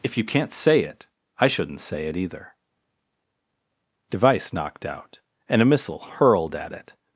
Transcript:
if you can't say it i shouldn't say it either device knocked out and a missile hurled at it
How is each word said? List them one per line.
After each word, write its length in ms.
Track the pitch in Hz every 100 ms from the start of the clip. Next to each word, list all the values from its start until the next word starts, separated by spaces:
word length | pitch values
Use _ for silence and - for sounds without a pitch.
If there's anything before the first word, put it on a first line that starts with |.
if 140 | 131 -
you 60 |
can't 280 | 110 - 110
say 280 | - 156 151
it 260 | 76 - - _ _ -
i 100 | 135
shouldn't 320 | - 73 71
say 280 | - 78 78
it 100 | 85
either 380 | 92 76 - _ _ _ _ _ _ _ _ _ _ _ _ _ _ _ _
device 420 | 104 123 107 -
knocked 320 | 87 73 -
out 360 | - 71 - - _ _ -
and 140 | 110
a 40 |
missile 340 | 120 143 - 78
hurled 560 | - - 135 98 80
at 160 | 78 78
it 220 | 82 - _ _